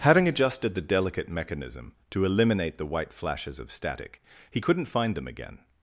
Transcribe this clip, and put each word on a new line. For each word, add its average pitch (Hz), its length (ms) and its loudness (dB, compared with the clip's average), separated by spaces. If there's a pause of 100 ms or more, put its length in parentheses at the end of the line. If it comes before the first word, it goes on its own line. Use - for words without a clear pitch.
Having 170 260 8
adjusted 131 460 2
the 92 80 -2
delicate 92 480 0
mechanism 65 640 -8 (160)
to 95 160 0
eliminate 98 540 2
the 78 80 -4
white 78 260 -4
flashes - 460 -6
of 64 120 -12
static, - 480 -8 (300)
he - 100 -4
couldn't 170 280 0
find 117 280 0
them 69 140 -6
again. 57 320 -14 (240)